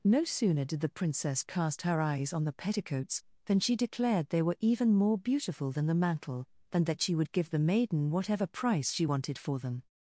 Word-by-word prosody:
No 225 +10 +5
sooner 185 - +1
did 155 +3 -4
the 155 0 -1
princess 150 -5 -1
cast 165 -4 -3
her 170 -2 +1
eyes 145 -2 -1
on 160 -2 -1
the 150 - -1
petticoats 160 -5 -3 0.2
than 200 -1 +4
she 240 +6 +3
declared 235 -8 0
they 170 - +2
were 170 +2 +1
even 230 0 +4
more 205 +2 +5
beautiful 190 - -2
than 150 +2 -1
the 165 - +1
mantle, 155 -7 -1 0.2
and 170 -2 +2
that 160 -2 -2
she 180 - +3
would 160 -2 0
give 175 -4 -1
the 155 - 0
maiden 165 -2 +2
whatever 195 +4 0
price 190 - 0
she 170 - +1
wanted 140 -3 -1
for 140 -2 -4
them. 125 -1 -6
165 Hz, 210 wpm, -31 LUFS, 150-205 Hz, 0.2 s, No